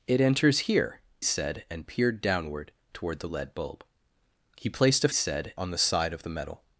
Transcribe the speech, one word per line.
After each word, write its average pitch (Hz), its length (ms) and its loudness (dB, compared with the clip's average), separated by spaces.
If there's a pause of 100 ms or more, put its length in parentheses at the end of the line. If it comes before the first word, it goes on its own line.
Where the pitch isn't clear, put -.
"It 127 140 4
enters 135 380 6
here," - 420 0 (200)
said - 480 -4
and 80 160 -8
peered 117 340 0
downward 78 520 -2 (200)
toward 82 280 -6
the 87 80 -6
lead 73 280 -6
bulb. - 300 -8 (720)
He - 140 -4
placed 131 340 4
a - 80 4
said - 460 -2
on 90 140 -4
the 85 60 -4
side 82 360 2
of 80 100 -12
the 85 60 -8
metal. 80 340 -8 (160)